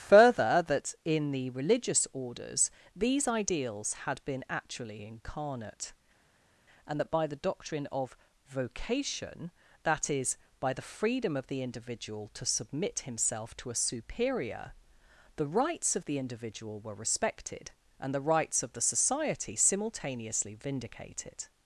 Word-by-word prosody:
Further, 220 -3 +10
that 140 -1 0
in 155 -3 +1
the 130 -1 -3
Religious 220 - +4
Orders 125 -2 +1 0.2
these 250 +8 +2
ideals 150 - 0
had 140 -3 -5
been 130 -3 -5
actually 110 -4 -7
incarnate; 115 - -9 0.9
and 150 0 -4
that - - -1
by 160 0 +2
the 145 -1 -7
doctrine 155 -2 -4
of 130 -3 -4 0.3
Vocation 165 - -4 0.3
that 155 -1 +2
is 135 -4 +1 0.2
by 130 -2 0
the - - -10
freedom 215 - -1
of 130 - -7
the 135 -1 -4
individual 115 -4 -8
to - - -10
submit - - 0
himself 115 -2 -1
to 125 - -10
a 115 - -8
superior 130 - -1 0.6
the 155 - 0
rights 250 - +2
of 200 - -3
the 145 -3 -3
individual 115 -4 -8
were 110 -1 -10
respected 110 +3 -1 0.3
and 135 +1 -5
the 140 - 0
rights 160 +1 +3
of 130 -2 -9
the 120 - -8
Society 260 - +3
simultaneously 135 - +2
vindicated. 125 0 -8
135 Hz, 135 wpm, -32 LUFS, 120-165 Hz, 0.9 s, Further